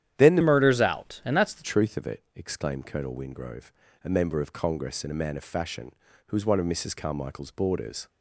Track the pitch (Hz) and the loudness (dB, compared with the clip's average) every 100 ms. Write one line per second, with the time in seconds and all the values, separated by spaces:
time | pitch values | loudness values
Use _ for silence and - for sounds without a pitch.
0 | _ - 147 175 160 143 135 120 104 78 | _ 8 8 8 6 6 6 4 2 0
1 | - - - 156 208 - - 104 107 - | -10 -10 -2 0 0 -4 -2 2 2 -2
2 | 65 - _ - - - 73 67 65 76 | -8 -10 _ -18 -14 -6 -4 -4 -8 -8
3 | 67 64 67 67 62 58 - _ _ _ | -6 -8 -10 -10 -12 -12 -18 _ _ _
4 | - 92 85 78 71 - 85 78 65 - | -2 0 2 -2 -4 -4 -4 -4 -6 -8
5 | 73 76 78 71 - 87 85 - 60 _ | -8 -4 -4 -6 -6 -6 -6 -10 -14 _
6 | _ _ _ 107 104 98 87 85 - - | _ _ _ -2 2 2 2 -2 -6 -8
7 | 78 73 67 - 71 - 95 87 55 - | -6 -6 -8 -10 -14 -4 -2 -2 -6 -12
8 | - _ | -16 _